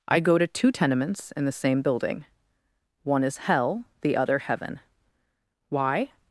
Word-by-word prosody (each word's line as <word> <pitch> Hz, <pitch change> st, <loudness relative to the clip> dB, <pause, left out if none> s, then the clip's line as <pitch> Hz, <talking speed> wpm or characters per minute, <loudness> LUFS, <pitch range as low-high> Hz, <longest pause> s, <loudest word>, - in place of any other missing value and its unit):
I 165 Hz, -, +5 dB
go 170 Hz, 0 st, +5 dB
to 175 Hz, 0 st, +3 dB
two 250 Hz, +10 st, +3 dB
tenements 140 Hz, -, 0 dB
in 145 Hz, -, -3 dB
the 140 Hz, -, 0 dB
same 135 Hz, 0 st, 0 dB
building. 135 Hz, -4 st, -1 dB, 0.8 s
One 140 Hz, -1 st, +1 dB
is 135 Hz, +2 st, -2 dB
Hell 190 Hz, -, 0 dB, 0.2 s
the 150 Hz, -2 st, +1 dB
other 130 Hz, +1 st, +2 dB
Heaven. -, -, -5 dB, 0.9 s
Why? 140 Hz, -, 0 dB
140 Hz, 150 wpm, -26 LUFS, 135-170 Hz, 0.9 s, I